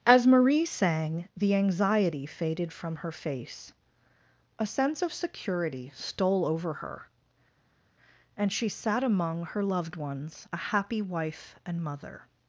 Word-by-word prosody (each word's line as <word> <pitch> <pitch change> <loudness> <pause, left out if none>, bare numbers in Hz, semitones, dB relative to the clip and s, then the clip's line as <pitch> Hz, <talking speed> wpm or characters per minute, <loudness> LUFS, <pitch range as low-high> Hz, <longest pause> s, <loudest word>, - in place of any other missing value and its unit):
As 245 +1 +10
Marie 260 +5 +8
sang 165 - 0
the 200 +1 +2
anxiety 195 -5 +3
faded 165 +2 -3
from 165 -1 -7
her 165 0 -6
face, 140 -6 -8 0.8
a 220 - 0
sense 270 - 0
of 350 -3 -1
security 170 - -4
stole 185 +6 0
over 160 0 -1
her, - - -10 1.3
and 205 -1 +2
she 220 +2 0
sat 225 +5 -1
among 170 -8 +1
her 205 +3 -2
loved 180 -3 -2
ones 145 +1 -8
a 170 - -4
happy 205 +4 -1
wife 165 -5 -5
and 170 -1 -4
mother. 145 -2 -9
180 Hz, 135 wpm, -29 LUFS, 160-210 Hz, 1.3 s, As